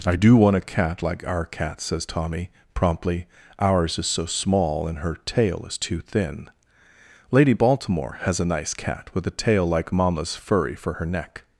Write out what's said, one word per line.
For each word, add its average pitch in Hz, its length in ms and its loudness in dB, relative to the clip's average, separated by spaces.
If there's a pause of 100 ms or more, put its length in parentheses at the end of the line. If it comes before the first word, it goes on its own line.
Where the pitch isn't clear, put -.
"I 90 120 2
do 107 240 8
want 104 180 8
a 92 60 2
cat 87 420 -2
like 85 240 -4
our 85 180 -2
cat," - 360 -8
says 82 240 -4
Tommy, 82 460 -6 (240)
promptly. 87 520 0 (320)
"Ours 92 400 2
is 85 80 -4
so 82 200 -4
small, 82 600 0
and 80 140 -6
her 80 160 -4 (100)
tail 85 400 0
is - 100 -10
too - 240 -6
thin. 85 500 -4 (800)
Lady 135 200 6
Baltimore 107 720 0
has 90 160 0
a 87 80 0
nice 80 280 -2
cat, - 380 -8
with 87 140 -4
a 90 60 -4
tail 101 340 2
like 82 260 0
mamma's 90 440 0
furry 80 400 0
for 82 180 -6
her 82 140 -6
neck." 85 380 -8 (160)